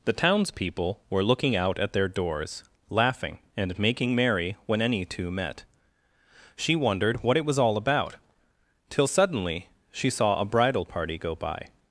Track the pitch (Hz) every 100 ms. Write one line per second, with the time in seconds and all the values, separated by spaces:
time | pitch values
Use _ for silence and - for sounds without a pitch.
0 | - 113 170 208 196 - 90 85 87 104
1 | _ 98 101 131 139 101 92 92 101 101
2 | 95 95 87 76 78 - _ _ _ 101
3 | 123 123 76 80 _ - 95 90 107 123
4 | 123 123 123 98 87 - - 110 117 110
5 | 90 - 87 92 82 - - _ _ _
6 | _ _ _ - - - - 160 123 95
7 | 104 113 117 151 151 139 120 104 113 143
8 | 82 - _ _ _ _ _ _ _ -
9 | 139 - 190 135 87 82 - _ _ -
10 | 131 - 107 98 101 117 123 117 87 87
11 | 78 80 85 80 82 78 - _ _